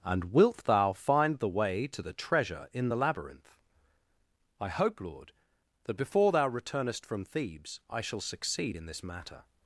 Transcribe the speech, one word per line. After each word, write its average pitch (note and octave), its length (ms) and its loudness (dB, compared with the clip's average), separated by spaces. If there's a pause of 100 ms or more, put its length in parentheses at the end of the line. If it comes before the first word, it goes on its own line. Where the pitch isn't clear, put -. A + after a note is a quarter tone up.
"And F2+ 300 -2
wilt - 320 6
thou G2+ 300 6
find D3 440 2
the A2+ 100 0
way G2 400 0
to - 140 -10
the D#2 100 -8
treasure G2 600 -2
in B2 180 0
the A#2 80 0
labyrinth?" F#2 600 -4 (1040)
"I G2 80 -2
hope, G#3 320 0
lord, D2+ 320 -12 (520)
that G#2+ 100 -2
before G3 360 2
thou D3+ 160 4
returnest B2 580 -4
from G2 200 -4
Thebes, E2+ 640 -8
I A#2 120 -4
shall G#2+ 200 -6
succeed - 560 -6
in E2 120 -10
this D#2+ 160 -10
matter. F2 420 -12 (200)